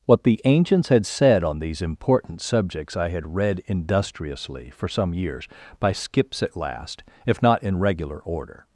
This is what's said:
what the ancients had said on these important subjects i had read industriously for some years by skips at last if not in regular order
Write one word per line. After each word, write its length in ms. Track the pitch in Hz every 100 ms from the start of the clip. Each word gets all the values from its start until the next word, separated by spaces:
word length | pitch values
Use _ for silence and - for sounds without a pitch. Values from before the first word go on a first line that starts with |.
what 180 | - 117
the 180 | 131 110
ancients 440 | 135 147 175 190 -
had 160 | 123
said 380 | 101 - 139 101
on 160 | 82 76
these 220 | 80 78
important 600 | 87 80 - 127 - 82
subjects 560 | - 117 92 78 76 92
i 120 | 85
had 260 | 85 76
read 260 | 90 104 95 -
industriously 1040 | 95 80 98 98 - 78 69 - - -
for 160 | - 92
some 260 | - 92
years 340 | 87 90 65 - - - -
by 120 | 101
skips 500 | - - - 131 -
at 160 | - 87
last 460 | 71 60 73 - - _
if 160 | - 113
not 220 | 120 117
in 160 | 101 90
regular 400 | 101 85 73 78
order 460 | - 82 62 - _